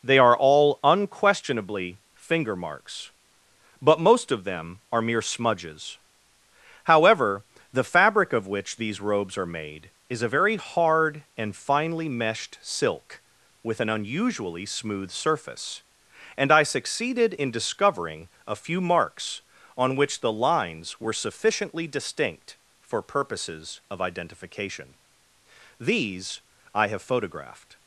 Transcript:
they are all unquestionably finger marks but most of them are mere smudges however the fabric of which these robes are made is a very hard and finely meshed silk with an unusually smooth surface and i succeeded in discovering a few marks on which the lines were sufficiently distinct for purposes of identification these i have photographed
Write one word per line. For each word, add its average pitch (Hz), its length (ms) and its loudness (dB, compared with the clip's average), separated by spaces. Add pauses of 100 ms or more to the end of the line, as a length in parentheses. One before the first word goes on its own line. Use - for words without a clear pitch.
they 135 140 6
are 123 180 10
all 143 480 4
unquestionably 120 1160 0 (160)
finger 147 400 -4
marks 80 560 -12 (680)
but 151 200 6
most 220 320 6
of 101 140 -4
them 87 360 -8 (100)
are 117 100 2
mere 117 200 0
smudges 87 800 -6 (840)
however 156 600 6 (260)
the 127 120 0
fabric 196 500 4
of 104 140 -2
which 101 300 -6
these 107 240 -6
robes 101 360 -2
are 87 180 -6
made 78 360 -12 (180)
is 117 140 -6
a 120 120 -4
very 202 200 2
hard 160 680 0 (140)
and 107 180 -6
finely 160 540 -2
meshed 117 520 -6
silk - 600 -4 (400)
with 113 180 -6
an 110 100 -2
unusually 110 760 -6
smooth 98 460 -8
surface - 720 -6 (520)
and 139 160 2
i 156 120 8
succeeded 226 720 -2
in 139 180 -4
discovering 90 760 -2 (180)
a 107 100 -6
few 175 240 -6
marks 170 640 0 (340)
on 131 200 0
which 143 240 0
the 113 120 0
lines 107 680 -2
were 110 240 -4
sufficiently 165 640 -4
distinct 135 680 -6 (240)
for 107 220 -6
purposes 90 760 -8 (100)
of 95 100 -10
identification 90 920 -10 (840)
these 110 600 -4 (320)
i 107 140 2
have 104 160 -6
photographed 87 720 -6 (100)